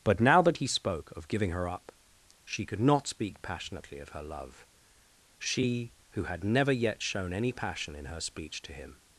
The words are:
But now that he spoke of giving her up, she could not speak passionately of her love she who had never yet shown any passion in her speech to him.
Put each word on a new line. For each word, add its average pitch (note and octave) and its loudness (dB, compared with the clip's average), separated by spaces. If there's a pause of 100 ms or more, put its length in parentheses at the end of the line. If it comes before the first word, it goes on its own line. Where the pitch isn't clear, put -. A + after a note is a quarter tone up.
But F#2+ 4
now C#3+ 10
that E3+ 6
he C#3 -2
spoke - -4
of E2 -12
giving G2+ 0
her F2+ -2
up, - -8 (520)
she - -6
could G2 -6
not C#3 4
speak - -6
passionately D#2 -10
of C#2+ -14
her D2+ -10
love C#2+ -12 (760)
she A#2+ -2 (200)
who F#2+ -4
had F2 -6
never C3 4
yet A#2 0
shown F#2 -4
any A#2 0
passion F2+ -8
in C#2+ -10
her D#2+ -8
speech - -10
to - -16
him. C2 -16 (220)